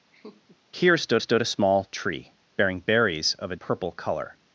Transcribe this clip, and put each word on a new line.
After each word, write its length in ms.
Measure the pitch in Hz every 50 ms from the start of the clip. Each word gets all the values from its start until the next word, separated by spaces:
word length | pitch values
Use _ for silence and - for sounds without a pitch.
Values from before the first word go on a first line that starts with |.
| _ _ _ _ - 214 _ _ _ _ - _ _ _ -
Here 220 | - 175 180 170
stood 260 | 151 - - 120
stood 260 | 113 - - 120 113
a 40 | 117
small 400 | - - - 101 95 98 98 92
tree 480 | _ - - - 104 80 65 64 - _ _ _ _ _
bearing 260 | - 104 95 92 90
berries 520 | - - 110 117 117 98 82 78 78 - - -
of 100 | 104 92
a 60 | 90 -
purple 320 | - - 123 - 92 85
color. 460 | - - - 110 85 73 60 - - _ _ _